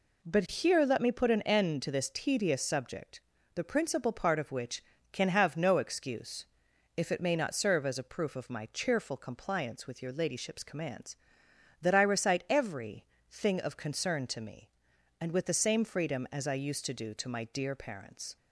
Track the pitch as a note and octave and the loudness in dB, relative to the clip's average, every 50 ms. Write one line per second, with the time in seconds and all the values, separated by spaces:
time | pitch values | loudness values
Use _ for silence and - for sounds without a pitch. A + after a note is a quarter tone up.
0 | _ _ _ _ _ E3+ D#3+ G#3 F#3 - - - - E4+ F4+ E4 D4 B3+ C4+ - | _ _ _ _ _ 0 0 0 0 0 -6 0 4 4 6 6 6 6 4 4
1 | A#3+ A#3+ A#3+ - C4 A#3 A3+ G#3+ - - G#3 G#3+ G3+ E3+ D#3 C3+ - D#3 C3+ C#3 | 4 2 2 2 2 4 4 2 2 2 2 2 4 2 0 -2 -2 -2 -2 -2
2 | C3 - _ - - C#4+ C4+ A#3+ G#3 E3+ C#3 B2+ - - E3 C#3+ B2 - - - | -2 -2 _ -4 0 0 0 2 2 2 2 0 0 -2 -2 -2 -2 -4 -10 -10
3 | - _ - - _ _ _ _ _ _ _ F3+ E3 - - C#4+ E4 D#4+ - D#4 | -10 _ -20 -20 _ _ _ _ _ _ _ -6 -6 0 0 0 0 0 -2 0
4 | - A#3 A3 - - F3 D#3 D3+ C#3+ - C3+ B2+ A#2+ - - - _ _ _ _ | 0 -2 -2 2 2 2 2 2 0 -2 -4 -4 -4 -4 -8 -12 _ _ _ _
5 | _ _ - - F#3+ F#3+ F3 G#3 G3 E3 C3 E3 E3+ F#3+ F#3 D3+ A#2+ - - - | _ _ -2 0 2 4 6 4 4 4 2 2 4 4 4 4 2 0 -6 -8
6 | - C3+ A#2 A2 - - - - - _ _ _ _ _ _ _ _ _ _ - | -6 -6 -6 -6 -8 -10 -12 -12 -14 _ _ _ _ _ _ _ _ _ _ -4
7 | E3+ - F3+ - E3+ F3 E3+ E3 D3+ - - - - G#3 F#3 D#3 C3+ C#3 B2 C3 | -2 -2 -2 -2 0 0 2 2 0 -2 -2 0 2 2 2 2 2 -2 -4 -4
8 | B2+ _ - - E3 C#3 - C3 B2 - B2 A2 G#2+ - - - - - A#3+ G#3+ | -8 _ -4 -4 -4 -4 -4 -8 -8 -6 -8 -8 -8 -8 -8 -4 0 0 0 0
9 | - - C#3 - - - B2 - - - G3 F#3 C#3 A#2 G#2+ - - - B2 - | 0 -4 -8 -8 -8 -12 -12 -8 -6 -4 -2 -2 -2 -4 -6 -10 -12 -14 -12 -10
10 | B2+ B2+ B2+ D3 E3 D3+ B2+ A#2+ - - - - - - - F3+ E3 C#3+ A2 - | -10 -8 -4 -2 -4 -4 -4 -6 -10 -10 -12 -14 -14 -12 -10 -8 -8 -8 -8 -10
11 | - - - _ _ _ _ _ _ _ _ _ _ _ _ _ D#3 F3+ F#3 G3 | -14 -16 -16 _ _ _ _ _ _ _ _ _ _ _ _ _ 2 6 6 6
12 | G3+ G3+ G3+ F#3 - G#3 F3+ F3 - - A#3+ D4 B3+ G#3 D#3+ C3 A2+ G#2+ - - | 6 6 4 2 4 2 2 2 2 2 2 2 2 0 -6 -6 -8 -8 -12 -14
13 | _ _ _ _ _ _ - - - G#3 F#3+ F#3 - D3+ - - - D3+ C#3 - | _ _ _ _ _ _ -10 0 0 2 2 2 -2 -4 -6 -4 -6 -4 -4 -2
14 | - F#3+ E3 D3 B2+ A#2 - A#2+ A2 G#2+ G2+ G#2+ A2 _ _ _ _ _ _ _ | -2 0 0 -2 -2 -4 -6 -8 -8 -10 -12 -16 -20 _ _ _ _ _ _ _
15 | _ _ _ _ E3 E3+ D#3+ F#3 - - E3 - - A3 A3 A3+ A3 - - F#3 | _ _ _ _ -6 0 0 0 2 2 0 2 4 4 4 2 2 0 0 -2
16 | E3 D3 C#3+ B2+ B2+ - - C#3+ C3 D3 C3+ C3+ C#3 C#3+ C#3 - - - C3 - | 0 0 0 -4 -4 -4 -6 -4 -2 -2 -2 -2 -2 -2 -4 -4 -4 -6 -6 -4
17 | A2+ A2 G#2+ - - - A#2+ A#2 A#2 - _ C#3 C3+ C3+ C#3 - - - G#2 G2 | -6 -8 -6 -8 -8 -6 -6 -6 -6 -4 _ -4 -2 -2 -4 -6 -8 -12 -10 -12
18 | G2 - - - - - - _ _ _ | -14 -18 -16 -14 -14 -14 -14 _ _ _